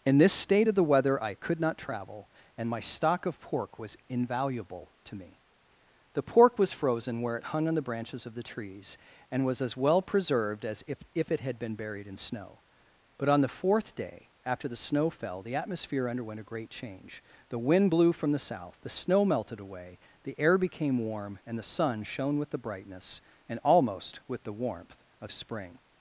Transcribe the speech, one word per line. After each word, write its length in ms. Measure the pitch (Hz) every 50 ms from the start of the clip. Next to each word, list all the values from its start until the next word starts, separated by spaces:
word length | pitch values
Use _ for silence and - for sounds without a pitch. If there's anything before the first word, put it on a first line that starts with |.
| _
In 140 | 135 135
this 160 | 139 160 196 -
state 340 | - - - 196 208 220
of 100 | 220 202
the 80 | 196 175
weather 380 | 147 143 135 131 139 135 -
I 120 | 107 107 95
could 260 | _ - - 165 160
not 180 | 165 160 165
travel, 520 | - - - 123 101 95 - 104 107 98 _ _ - - _ _
and 140 | - 117 117
my 100 | 117 113
stock 460 | 104 - - - - 156 175 175 -
of 140 | 180 147 _
pork 380 | - - - 131 104 - -
was 200 | - 113 104 - _ _
invaluable 880 | _ 127 123 123 117 123 123 135 139 127 117 98 - 92 87 76 _ _ _ _
to 120 | - 110
me. 260 | 98 90 82 - _ _ _ _ _ _ _ _ _ _ _ _ _ _ _ _
The 80 | 147
pork 360 | - - - 233 240 247 -
was 140 | - 196 185
frozen 480 | - - - 131 120 117 - 131 117 117
where 160 | 120 120 117
it 80 | 113 -
hung 240 | - - 156 156
on 60 | 160 160
the 80 | 160
branches 440 | 139 127 117 113 110 - - 123 -
of 80 | 120 110
the 80 | 120
trees, 540 | 117 - - 123 107 98 95 101 95 - - - - - - - - _
and 160 | 131 127 135
was 140 | 131 127 -
as 160 | 139 120 -
well 260 | 127 131 143 165 185
preserved 640 | 190 - - 202 180 - 143 120 107 104 107 107 117
as 200 | 110 107 - -
if 120 | - 143 _ - _ _
if 160 | 165 160 -
it 120 | 165 -
had 160 | 120 135 123
been 180 | 110 120 110 110
buried 320 | 104 110 107 104 101 101
in 80 | 101 95
snow; 460 | 95 - - 127 107 95 - - _ _ _ _ _ _ _ _ _ _ _ _
but 100 | - 143
on 140 | 139 143 143
the 60 | 139
fourth 500 | 127 - - - 185 208 220 208 - -
day 340 | - 104 87 82 - - _ _ _ _
after 240 | 127 127 - - 131
the 80 | 120
snow 320 | - - - 147 143 151 165
fell, 320 | - - - 98 90 95 95
the 120 | 113 123
atmosphere 520 | 147 180 196 185 165 - - 147 135 127
underwent 320 | 123 120 127 117 110 107 110
a 40 | 104
great 280 | - 117 110 113 -
change. 520 | - - - 113 95 - - - - - _ _ - - _ _
The 100 | 127 120
wind 320 | 117 131 165 190 202 190
blew 220 | 165 170 170 170 170
from 180 | - - 147
the 80 | 147 139
South, 400 | - - 117 92 90 90 - _
the 80 | - 120
snow 360 | - - - - 180 202 202
melted 340 | 196 156 120 104 - 120 101
away, 400 | 101 98 98 90 90 90 95 _ _ _ _ _ _
the 160 | 139 - -
air 180 | 147 160 185
became 420 | 190 185 170 - - 160 143 131 123
warm, 400 | 113 110 110 107 101 101 101 95 _
and 140 | 120 117 117
the 40 | 113
sun 400 | - - - 165 139 117 107 104
shone 340 | - - - 135 143 147
with 140 | 147 147 -
the 80 | - 131
brightness, 600 | 117 117 101 95 98 98 92 92 - - - - _ - _ _ _ -
and 100 | 113 - -
almost 560 | 139 165 180 139 110 98 90 - - - - _
with 160 | - 127 110 _
the 100 | 113 104
warmth 500 | 107 123 123 92 87 90 _ - _ _ _ _ _
of 120 | 107 104 -
Spring. 460 | - - - 117 107 95 87 87 85 _ _ _ _